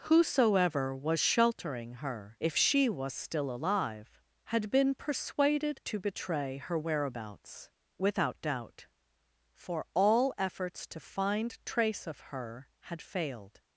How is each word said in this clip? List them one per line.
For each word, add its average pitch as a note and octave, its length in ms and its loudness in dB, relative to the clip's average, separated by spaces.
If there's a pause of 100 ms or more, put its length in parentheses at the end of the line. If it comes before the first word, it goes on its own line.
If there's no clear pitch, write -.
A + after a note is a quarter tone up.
Whosoever F#3+ 880 4
was D#3 240 0
sheltering B2+ 800 0
her A2+ 380 -6
if D#3+ 160 0
she C#4 340 4
was C3+ 240 -2
still C#3+ 380 -4
alive B2+ 680 -2 (260)
had G#3+ 260 -2
been C4+ 240 4
persuaded D4 880 0
to G3+ 160 -4
betray D3 560 -2
her D#3+ 220 -4
whereabouts, C3+ 920 -4 (280)
without F#3 420 0
doubt; B2+ 460 -4 (680)
for - 400 -4
all A3 460 4
efforts F#3 480 -4
to - 140 -12
find G#3 680 -2
trace A3 400 0
of - 260 -10
her B2 380 -8 (140)
had E3 180 -8
failed. B2+ 580 -6 (160)